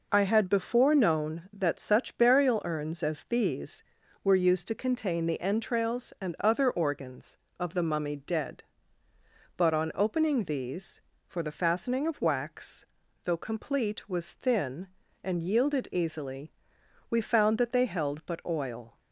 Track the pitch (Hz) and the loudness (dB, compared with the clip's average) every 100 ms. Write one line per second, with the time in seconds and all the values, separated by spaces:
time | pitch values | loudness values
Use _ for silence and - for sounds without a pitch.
0 | _ 202 190 220 185 196 - 240 269 302 | _ 0 4 4 4 0 2 4 6 6
1 | 196 160 151 165 170 190 185 - - 214 | 4 2 -2 -6 -12 -2 -2 -2 2 2
2 | - - 240 269 269 226 - 160 156 170 | 2 2 4 6 4 0 -2 -4 -4 -2
3 | 151 151 - 240 196 139 143 - _ _ | -2 -4 -2 0 0 -2 -8 -12 _ _
4 | _ _ 190 190 180 180 - 226 254 247 | _ _ 2 4 4 2 -2 -4 -2 -2
5 | 202 170 165 165 196 220 - 233 226 240 | 0 0 0 -2 0 -2 -2 -2 -2 -4
6 | - - 185 160 208 226 262 185 151 143 | -8 -8 -8 0 0 2 0 2 -2 -2
7 | 131 131 - - _ _ 175 185 165 151 | -10 -12 -18 -20 _ _ -4 -2 0 0
8 | 147 147 - 165 127 - _ _ _ _ | -2 -6 -2 -2 -2 -10 _ _ _ _
9 | _ _ _ _ _ - 170 156 160 - | _ _ _ _ _ 0 2 2 -2 0
10 | 220 320 311 277 180 143 123 160 - - | 0 2 2 2 0 -2 -4 -6 -10 -18
11 | _ _ _ 180 151 - 170 175 - 254 | _ _ _ -6 -6 -2 0 0 -2 -2
12 | 311 302 165 135 147 - - - - _ | -2 0 0 0 -4 -12 -14 -16 -18 _
13 | _ _ - 170 - 220 - 277 214 214 | _ _ -4 -2 -2 -6 -2 -2 -2 -4
14 | - 180 165 - 262 226 135 139 190 _ | -4 -4 -4 -4 0 0 0 -4 -10 _
15 | _ _ 190 175 165 220 285 277 - 180 | _ _ -4 -2 0 0 2 -2 -2 -2
16 | 165 - 139 135 151 _ _ _ _ _ | -2 -4 -8 -8 -12 _ _ _ _ _
17 | _ 233 - 226 214 220 240 254 247 175 | _ -2 2 4 4 2 0 0 0 0
18 | 147 151 - 165 - 165 135 120 117 _ | -2 -4 -6 -8 -4 -2 -2 -6 -12 _
19 | _ | _